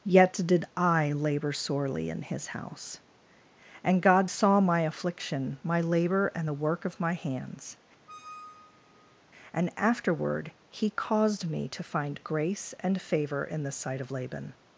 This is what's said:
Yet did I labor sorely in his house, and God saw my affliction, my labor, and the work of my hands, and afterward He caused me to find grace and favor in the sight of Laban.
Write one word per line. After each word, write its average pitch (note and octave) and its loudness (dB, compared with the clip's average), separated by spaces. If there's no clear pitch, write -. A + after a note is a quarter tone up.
Yet F#3 6
did E3+ 4
I E3 2
labor D3 0
sorely C#3+ -2
in D#3+ -6
his - -8
house, - -12
and F3+ 4
God F#3 6
saw G3+ 6
my E3+ 4
affliction, D3 -4
my E3+ 0
labor, F3 2
and D#3+ -4
the D3+ -2
work D3+ -2
of - -6
my F3 0
hands, - -6
and E3+ 0
afterward D3+ 0
He G#3+ -2
caused G#3+ 0
me D3 -4
to - -8
find C#3+ -4
grace D#3 -2
and F#3 0
favor D3 -2
in D3+ -4
the C#3 -4
sight C3+ -6
of C3+ -6
Laban. C3+ -8